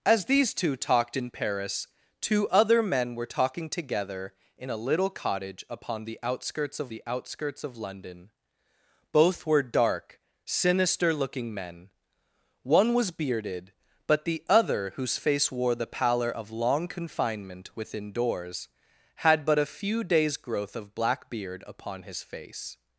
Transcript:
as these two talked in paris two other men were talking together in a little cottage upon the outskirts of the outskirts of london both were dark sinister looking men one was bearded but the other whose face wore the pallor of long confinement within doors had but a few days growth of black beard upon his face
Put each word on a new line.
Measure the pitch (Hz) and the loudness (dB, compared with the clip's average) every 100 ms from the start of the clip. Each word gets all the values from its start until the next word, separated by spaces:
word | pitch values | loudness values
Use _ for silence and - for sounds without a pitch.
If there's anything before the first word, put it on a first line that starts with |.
as | - 220 | 4 2
these | 185 277 262 | 4 2 2
two | - 165 | 0 -2
talked | 135 - 123 117 | -2 2 4 4
in | 131 123 | -2 -6
paris | - 113 101 98 - - _ _ _ | -4 -2 -2 -4 -6 -10 _ _ _
two | - 208 208 | 0 2 4
other | 185 220 233 | 4 6 4
men | 214 135 123 | 4 0 -2
were | 120 117 | -4 -4
talking | - 131 - 160 | 0 0 0 -6
together | - 139 110 98 95 95 _ _ _ | -8 -4 -4 -4 -6 -8 _ _ _
in | 131 | -6
a | 110 | -4
little | 120 160 190 | 0 2 0
cottage | 190 117 98 98 95 - | -2 -2 -2 -4 -10 -12
upon | 117 - 110 | -10 -6 -6
the | 110 113 | -6 -6
outskirts | 120 127 - - 143 - | -4 -4 -6 -6 -6 -6
of | 131 | -8
the | 113 - | -8 -6
outskirts | 123 - - 147 139 | -6 -6 -6 -6 -6
of | 139 120 | -10 -8
london | 101 98 92 87 90 _ _ _ _ _ _ _ _ | -8 -8 -12 -14 -18 _ _ _ _ _ _ _ _
both | 151 175 180 156 | 6 6 4 2
were | 151 | 2
dark | 127 131 113 90 - - _ _ | 4 2 2 0 -8 -20 _ _
sinister | - - 180 185 185 - 170 | -8 0 2 4 2 2 2
looking | 156 135 135 117 | 2 -2 -2 -6
men | 104 90 85 90 _ _ _ _ _ _ _ | -6 -8 -12 -20 _ _ _ _ _ _ _
one | 127 165 233 | 4 6 6
was | 240 202 | 2 0
bearded | 165 143 117 104 92 92 _ _ _ - | -2 -2 0 -2 -6 -10 _ _ _ 0
but | 151 | 2
the | 175 160 - | 2 -4 4
other | 208 180 113 98 - | 4 4 -2 -2 -4
whose | 131 - | -4 -2
face | 151 143 - | 0 0 0
wore | 123 123 | 0 0
the | 120 117 | 0 -4
pallor | - 123 123 120 | 0 0 2 0
of | - 107 | -4 -8
long | 113 117 147 175 | -2 0 0 -2
confinement | - 170 - 120 107 95 92 - | -8 -8 -2 -2 -2 -8 -12 -12
within | - 110 107 104 | -10 -6 -6 -6
doors | 107 120 95 87 87 - _ _ _ _ - | -2 -2 -2 -6 -10 -14 _ _ _ _ 0
had | 160 156 | 4 4
but | 147 151 | 4 2
a | 143 | 2
few | - 196 226 | -4 -2 -2
days | 185 165 156 139 | 2 2 2 -2
growth | - 107 104 117 | -4 -4 -2 -8
of | 104 | -10
black | 113 113 131 - | -2 0 -2 -4
beard | 117 95 92 98 | -6 -6 -8 -12
upon | - 104 95 | -12 -10 -10
his | 95 90 | -10 -12
face | - 82 78 - - - _ | -10 -12 -12 -12 -14 -16 _